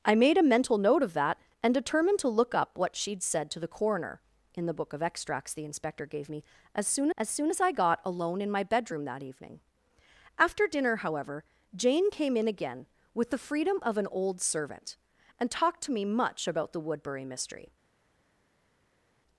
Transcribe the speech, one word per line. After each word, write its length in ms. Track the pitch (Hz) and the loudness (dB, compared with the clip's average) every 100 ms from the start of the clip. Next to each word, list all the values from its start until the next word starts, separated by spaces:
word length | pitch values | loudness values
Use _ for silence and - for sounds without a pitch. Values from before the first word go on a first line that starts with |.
I 120 | - | 4
made 220 | 220 262 339 | 6 6 6
a 60 | |
mental 360 | 311 233 254 214 | 6 6 4 2
note 240 | 196 302 | 4 4
of 100 | 226 | 2
that, 240 | 160 143 - _ _ | 0 0 -2 _ _
and 140 | 233 | 0
determined 420 | 254 - 311 339 403 | 2 2 2 2 2
to 100 | 269 | 2
look 280 | 214 240 | 2 2
up 200 | 170 - | 0 -2
what 200 | - 180 | -2 -4
she'd 260 | - - 202 | -2 -6 -4
said 300 | - 165 - | -2 -2 -4
to 80 | - | -8
the 80 | 165 | -10
coroner, 520 | - 214 196 120 - _ _ _ | -2 -2 0 -4 -10 _ _ _
in 100 | - | -6
the 80 | 170 | -4
book 200 | 160 151 | -4 -6
of 100 | 147 | -4
extracts 500 | 165 - - 135 - | -4 -4 -6 -6 -6
the 120 | - | -10
Inspector 420 | 151 143 156 - 147 | -10 -8 -8 -8 -10
gave 200 | 151 143 | -8 -8
me, 160 | 151 - _ _ | -12 -12 _ _
as 140 | - 196 | -4 -2
soon 240 | - 285 - | 0 0 0
as 140 | 220 | -4
soon 220 | - 302 | 0 0
as 120 | 349 | 2
I 120 | 370 | 0
got 280 | 262 175 165 | 4 2 2
alone 360 | 185 175 170 185 | 0 -4 -2 -2
in 100 | 202 | -2
my 120 | 202 | -2
bedroom 420 | 196 233 226 160 143 | 0 -2 -2 -8 -6
that 180 | 131 | -8
evening. 340 | 139 131 - - _ _ _ _ _ - - - | -12 -16 -20 -20 _ _ _ _ _ -20 -18 2
After 300 | 339 - 415 | 2 4 2
dinner, 280 | 302 254 220 | 2 0 0
however, 460 | 185 151 135 143 _ _ _ | -2 -4 -4 -10 _ _ _
Jane 380 | 180 240 302 403 | 0 2 4 2
came 240 | - 285 233 | 2 0 2
in 100 | 220 | 2
again, 400 | 202 143 127 - _ _ - | 0 -6 -6 -14 _ _ -4
with 140 | 240 | -2
the 80 | 262 | -4
freedom 420 | - 294 320 392 | -2 0 0 0
of 160 | 233 208 | 0 0
an 80 | 196 | -2
old 280 | 185 190 185 | 0 -2 -2
servant, 560 | - 160 143 98 - - _ _ _ _ | -2 -2 -4 -10 -14 -18 _ _ _ _
and 100 | 240 | -4
talked 320 | - 330 330 | 2 0 0
to 80 | - | -4
me 120 | 226 | -2
much 420 | 202 220 208 - - | 0 0 -2 -2 -4
about 260 | 160 - | -2 -4
the 80 | 175 | -6
Woodbury 440 | 156 151 143 135 | -6 -6 -6 -8
Mystery. 460 | 135 127 - - - _ _ _ _ _ _ _ _ _ _ _ _ _ _ _ _ | -8 -10 -10 -10 -18 _ _ _ _ _ _ _ _ _ _ _ _ _ _ _ _